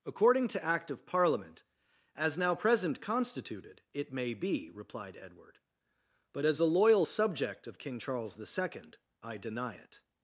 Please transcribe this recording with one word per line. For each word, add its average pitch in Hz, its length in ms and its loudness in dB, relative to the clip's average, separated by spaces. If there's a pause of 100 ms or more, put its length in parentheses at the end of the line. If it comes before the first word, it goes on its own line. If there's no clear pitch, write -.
"According 247 460 4
to 165 160 -4
act 165 240 -2
of 131 160 -8
Parliament, 131 580 0 (520)
as 156 220 -2
now 180 180 2
present 185 480 2
constituted, 143 800 -4 (120)
it 143 200 -6
may 127 200 -4
be," 127 360 -4
replied 101 480 -12
Edward, 87 420 -18 (720)
"but 143 140 -2
as 151 160 4
a 165 100 6
loyal 196 340 6
subject 139 640 0
of 113 120 -12
King 127 200 -8
Charles 113 380 -4
the 107 100 -10
Second, 117 520 -6 (240)
I 113 160 -8
deny 113 340 -4
it." - 300 -18 (220)